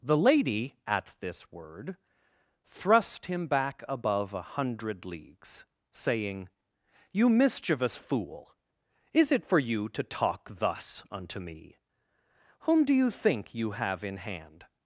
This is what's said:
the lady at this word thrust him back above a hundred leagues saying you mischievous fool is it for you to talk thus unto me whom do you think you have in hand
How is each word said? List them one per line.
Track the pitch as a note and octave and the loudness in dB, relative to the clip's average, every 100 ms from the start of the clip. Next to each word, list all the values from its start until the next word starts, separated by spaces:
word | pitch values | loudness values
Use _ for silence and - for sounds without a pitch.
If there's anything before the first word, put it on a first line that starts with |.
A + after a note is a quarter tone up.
the | B2 D3+ | 2 4
lady | G#3+ D4+ D#3+ G#2+ B2+ _ - | 6 4 2 -2 -4 _ -4
at | G2+ - _ | -4 -4 _
this | F#2 E2+ - | -10 -10 -16
word | F2 D#2+ D#2+ D3 F#3 _ _ _ _ _ _ | -16 -14 -12 -12 -14 _ _ _ _ _ _
thrust | _ - F3+ A3+ - - - | _ -8 4 4 4 -12 -6
him | F3+ | -6
back | D#3+ C#3 C3+ - - | 0 0 0 -6 -8
above | C3 A2 G2+ G2 | -2 0 0 -2
a | G2 | -6
hundred | - - C3 A2 A2 F#2+ | -6 -4 -4 -4 -6 -6
leagues | F2+ E2+ D2 - - - - _ _ | -8 -10 -12 -20 -20 -20 -20 _ _
saying | - - A#2 G2+ G2 F#2 _ _ _ _ _ _ | -6 -2 -2 -2 -6 -10 _ _ _ _ _ _
you | F#3+ A#3+ | 4 6
mischievous | A3+ C4+ - - C#3 B2 - | 6 4 2 -2 0 0 -4
fool | - C3 D#2+ D#2 - _ _ _ _ _ _ | -4 -4 -4 -12 -18 _ _ _ _ _ _
is | D4 D4+ | 2 4
it | B3 | 0
for | - E3+ | 2 0
you | A#2+ A2+ G#2+ | 2 -2 -2
to | - | -6
talk | A#2+ - G#2 E2 - | -8 0 0 -2 -12
thus | F#2+ G#2 - - - - | -2 -2 -2 -10 -14 -12
unto | G2 F2+ G#2 | -12 -10 -10
me | F2 D#2+ E2+ - _ _ _ _ _ _ _ _ | -10 -12 -18 -20 _ _ _ _ _ _ _ _
whom | - D#4+ | 2 4
do | C#4 | 4
you | C4 B3+ | 4 2
think | - G#3+ A#2+ - | 2 0 0 -4
you | A#2 A2+ | -4 -4
have | G#2 G#2+ F#2 | -2 -2 -2
in | G2+ F#2+ | -6 -8
hand | G2 F2+ D#2+ D#2 - _ | -8 -10 -12 -20 -20 _